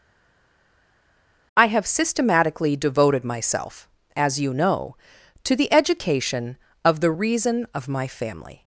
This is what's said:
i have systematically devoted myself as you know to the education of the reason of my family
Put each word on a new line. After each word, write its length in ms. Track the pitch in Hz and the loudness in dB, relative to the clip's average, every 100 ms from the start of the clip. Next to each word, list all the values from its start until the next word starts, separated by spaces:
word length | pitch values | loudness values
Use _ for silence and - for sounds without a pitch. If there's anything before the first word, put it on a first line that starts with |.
| _ _ _ _ _ _ _ _ _ _ _ _ _ _ _ - | _ _ _ _ _ _ _ _ _ _ _ _ _ _ _ 2
i 100 | 226 | 4
have 200 | 220 - | 2 0
systematically 880 | - 320 - 247 165 160 - 156 143 | -2 -2 0 2 4 2 0 -2 0
devoted 480 | 147 131 143 139 | 0 4 4 2
myself 640 | 120 117 - - - - - _ _ - | -4 -6 -4 -6 -8 -16 -20 _ _ -2
as 240 | 147 135 | -2 0
you 140 | 139 | -4
know 420 | 131 185 120 67 - _ - _ _ | 0 0 0 -6 -14 _ -20 _ _
to 120 | - 254 | -2 0
the 160 | 285 | 4
education 840 | 294 294 349 180 139 - 127 120 127 _ _ | 4 4 -4 -2 -2 -2 -6 -8 -12 _ _
of 160 | 165 156 | 0 2
the 120 | 165 | 0
reason 560 | 160 220 233 240 240 240 | 0 -2 0 0 -2 -4
of 160 | 151 127 | -8 -6
my 180 | 135 131 | -6 -6
family 580 | - 113 85 58 - _ | -6 -8 -8 -16 -20 _